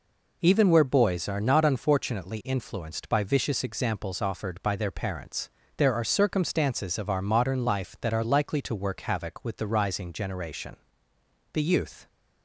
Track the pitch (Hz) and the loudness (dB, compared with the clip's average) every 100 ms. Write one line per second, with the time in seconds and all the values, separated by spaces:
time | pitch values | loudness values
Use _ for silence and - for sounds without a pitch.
0 | _ _ _ _ 165 196 202 165 135 139 | _ _ _ _ 4 6 6 6 6 4
1 | 107 90 - 101 110 147 151 135 - 147 | 4 2 -2 -2 2 4 4 2 2 2
2 | - 110 90 110 127 131 - 101 80 - | 0 -6 -4 -8 -2 -4 -4 -8 -6 -10
3 | - 110 101 135 - 135 113 - 120 110 | -2 -2 2 0 0 -4 -4 -4 -2 -2
4 | 95 90 101 95 95 87 107 101 104 - | -4 -2 -4 -2 -6 -4 -2 0 -2 -2
5 | 101 78 - - - _ _ - 143 117 | -4 -4 -8 -10 -10 _ _ 0 2 2
6 | 113 - 202 190 175 - 143 - 95 - | -2 2 2 2 0 0 0 -2 -4 -4
7 | 101 95 98 110 127 131 120 101 95 - | -2 -2 2 2 2 0 0 -2 -4 -4
8 | 117 110 113 143 147 151 - 107 98 95 | -2 0 2 2 2 -4 -2 -2 -2 -4
9 | - 92 85 - 120 - 104 110 101 95 | -2 -2 -2 -6 -8 -4 0 2 0 -2
10 | 90 87 98 92 82 - - - _ _ | -6 -4 -4 -4 -6 -8 -12 -14 _ _
11 | _ _ _ _ _ 160 151 160 80 - | _ _ _ _ _ -2 2 2 0 -10
12 | - _ _ _ | -20 _ _ _